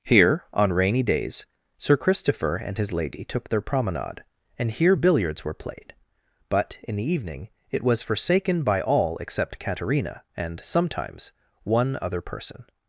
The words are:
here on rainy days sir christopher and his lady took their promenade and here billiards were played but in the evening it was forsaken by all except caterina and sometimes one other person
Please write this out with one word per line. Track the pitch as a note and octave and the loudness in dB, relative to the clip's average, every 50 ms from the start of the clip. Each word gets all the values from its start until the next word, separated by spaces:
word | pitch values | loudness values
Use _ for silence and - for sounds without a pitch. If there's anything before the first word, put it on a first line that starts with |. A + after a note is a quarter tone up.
| _ | _
here | - B2 G#2 F2 F#2 C#3+ F3 - _ | 6 8 8 8 8 4 0 -4 _
on | - - G#2 G2 F2+ | 0 2 2 2 4
rainy | F2+ F#2 G2 A2+ B2+ B2 | 2 2 2 2 0 2
days | G#2+ D#2+ C#2+ A1 A#1 - - - _ _ _ _ _ _ | 0 0 0 -2 -4 -8 -10 -12 _ _ _ _ _ _
sir | _ - - C#3+ | _ 2 2 2
christopher | C#3 - F#3 F#3+ - - - - - - D2 D#2+ | 4 4 0 0 2 0 -2 -2 0 -2 -2 -2
and | F#2+ - - G2+ | -2 -4 -6 -4
his | A2 G#2 G2+ | -4 -4 -2
lady | F#2+ E2+ E2 C2+ - E2 F#2 | -2 -2 -4 -4 -6 -10 -10
took | - - B2 _ - | -6 -6 -6 _ -2
their | A2+ G#2+ | -4 -2
promenade | - - - C3+ A#2+ G2 E2+ C2+ G1+ G1+ - - - _ _ _ _ _ _ | -2 -2 -2 -2 -2 -2 -4 -4 -6 -6 -10 -14 -18 _ _ _ _ _ _
and | - A#2+ A#2 | -6 -4 -4
here | A2 - D#3+ F3+ F#3+ | 0 2 4 4 4
billiards | D3+ D3 F3+ E3+ A#2+ F2+ D#2+ D2+ - - | 4 4 4 4 4 2 0 -4 -4 -6
were | D2+ D#2+ | -8 -8
played | _ - - - - - - - _ _ _ _ _ _ _ _ _ _ _ | _ -10 -10 -10 -12 -18 -20 -20 _ _ _ _ _ _ _ _ _ _ _
but | G2+ G2 - _ - - | 0 0 0 _ -8 -14
in | - - G#2 | -8 -4 -4
the | G2+ A2 | -2 0
evening | C#3+ F3+ D#3 A2 E2+ D2 C2+ F2+ - _ _ _ _ | 0 -2 -2 -2 -6 -8 -10 -12 -14 _ _ _ _
it | - - | -4 0
was | - B2 A#2+ - | 2 2 2 2
forsaken | - - A2 - - - F3 G3 - - F3 E3+ | 0 -2 -2 0 2 2 2 2 2 0 0 2
by | C#3+ A#2 G2 F#2+ | 2 2 2 2
all | - A2+ C#3 C3+ F#2 D#2+ E2 - | 2 2 2 2 2 0 -2 -6
except | E2+ - - - F#2 - - - | -6 -6 -2 -4 -2 -4 -6 -6
caterina | - - F2+ - F2 F#2+ C#3 D3 G2 C#2+ - - _ _ _ | -4 -4 -4 -2 -2 0 0 0 0 -2 -8 -12 _ _ _
and | - F2 E2 E2 - - | -6 -6 -6 -6 -8 -8
sometimes | - - E3+ F3+ E3+ - - G#1+ - - - - - _ _ _ _ _ _ _ | 0 0 0 0 0 -2 -6 -6 -8 -10 -14 -16 -16 _ _ _ _ _ _ _
one | G2+ A2 A#2 B2+ C3+ C3 - | 2 2 2 2 2 -2 -2
other | - F#2 F#2 - | -4 -2 -4 -4
person | - - - - - - - - A#2+ _ _ _ _ | -4 -6 -10 -8 -8 -10 -12 -14 -18 _ _ _ _